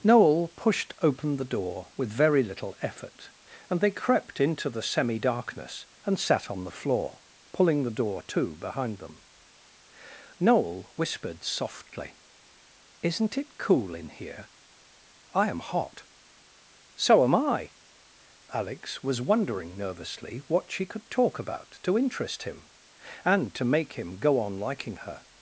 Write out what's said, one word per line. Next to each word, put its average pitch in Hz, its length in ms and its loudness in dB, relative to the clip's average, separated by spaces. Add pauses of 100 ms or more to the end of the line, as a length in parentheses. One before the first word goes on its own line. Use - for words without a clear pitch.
Noel 175 520 8
pushed - 460 0
open 147 360 2
the 131 80 -2
door 92 500 -4
with 123 140 -2
very 139 340 6
little 98 380 -6
effort, - 480 -10 (400)
and 175 120 0
they 202 100 4
crept - 480 0
into 147 300 2
the 117 120 -4
semi 117 380 0
darkness 120 640 -4 (200)
and 196 120 2
sat - 320 2
on 92 140 -4
the 92 80 -8
floor, 107 480 -2 (320)
pulling 160 320 2
the 123 80 -2
door 107 320 -2
to 104 320 -2
behind 104 420 -6
them. 80 260 -16 (1160)
Noel 107 560 2
whispered 101 480 -6
softly: - 760 -8 (840)
"Isn't 190 340 0
it - 220 -8
cool 107 360 2
in 80 160 -10
here? - 400 -12 (840)
I 202 160 2
am 92 100 -4
hot." - 440 -6 (920)
"So 180 300 6
am 135 100 4
I". 233 360 0 (840)
Alex 113 500 -6
was 131 180 -2
wondering 123 560 0
nervously 92 680 -8
what 170 240 0
she - 140 -4
could - 240 -14
talk - 300 0
about - 440 -8
to 190 160 2
interest - 440 -4
him, - 260 -10 (540)
and 175 300 2
to - 100 -2
make 147 300 0
him 92 240 -8
go 139 200 4
on 101 200 -2
liking 113 400 -6
her. - 280 -12 (160)